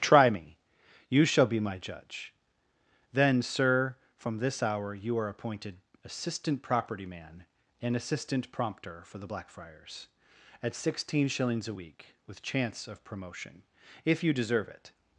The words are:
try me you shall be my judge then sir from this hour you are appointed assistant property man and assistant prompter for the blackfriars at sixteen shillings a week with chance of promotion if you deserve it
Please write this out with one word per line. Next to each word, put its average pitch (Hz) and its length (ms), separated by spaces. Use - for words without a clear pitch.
try 139 300
me 80 260
you 143 160
shall 151 200
be 113 140
my 101 180
judge - 560
then 131 300
sir 131 540
from 113 240
this 127 240
hour 104 320
you 110 240
are 107 100
appointed 104 500
assistant - 600
property 113 420
man 85 400
and 120 120
assistant 131 560
prompter 95 520
for - 160
the 98 80
blackfriars 85 800
at 120 100
sixteen - 540
shillings 120 400
a 110 60
week 90 420
with 101 160
chance 123 460
of 107 160
promotion 90 580
if 160 180
you 160 80
deserve 117 380
it - 220